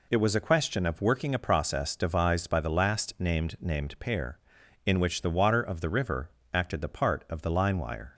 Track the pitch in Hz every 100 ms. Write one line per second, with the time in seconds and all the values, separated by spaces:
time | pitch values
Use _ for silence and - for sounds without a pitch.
0 | _ 117 107 107 - 160 - 104 87 82
1 | 101 131 151 131 - 85 76 69 73 -
2 | 85 87 87 87 - 82 80 80 98 107
3 | - - 90 82 80 76 87 73 71 -
4 | - 104 64 - _ _ - _ - 92
5 | 87 - 87 85 104 117 - 82 82 107
6 | 127 65 73 _ _ 90 87 78 76 -
7 | 123 76 - 80 85 85 98 95 62 57
8 | 65